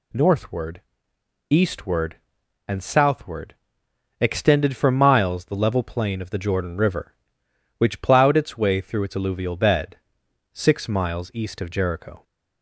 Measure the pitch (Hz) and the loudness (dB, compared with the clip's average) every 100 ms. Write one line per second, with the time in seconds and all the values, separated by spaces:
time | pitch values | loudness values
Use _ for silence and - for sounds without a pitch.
0 | _ 117 160 151 - 87 80 87 _ _ | _ 0 2 2 -2 -8 -8 -10 _ _
1 | _ _ _ _ _ 160 180 - 98 85 | _ _ _ _ _ 2 2 -4 -4 -2
2 | 80 - _ _ _ _ - 95 - 151 | -4 -8 _ _ _ _ -8 -8 0 2
3 | 143 135 - 80 80 _ _ _ _ _ | 2 0 -8 -12 -12 _ _ _ _ _
4 | _ _ 120 - - 147 147 131 139 131 | _ _ -2 0 2 4 2 0 0 4
5 | 139 131 95 90 - 101 107 127 - - | 4 4 2 -2 -6 -2 0 0 -4 -4
6 | 107 95 92 101 104 95 87 87 107 92 | -4 -4 -6 -4 -2 -2 -4 -2 -2 -2
7 | - _ _ _ _ _ _ _ 117 - | -10 _ _ _ _ _ _ _ -2 0
8 | - 131 135 147 - - 101 95 - 110 | 2 6 6 2 -2 -2 0 0 -2 -6
9 | 98 98 95 92 90 87 107 85 - - | -4 -4 -4 -4 -6 0 2 2 -2 -16
10 | _ _ _ _ _ - - 151 - 101 | _ _ _ _ _ -2 0 0 -2 -2
11 | 87 87 90 117 110 - 87 98 90 82 | -2 -4 -6 -8 -8 -8 -6 -2 -2 -4
12 | - 85 _ _ _ _ | -10 -18 _ _ _ _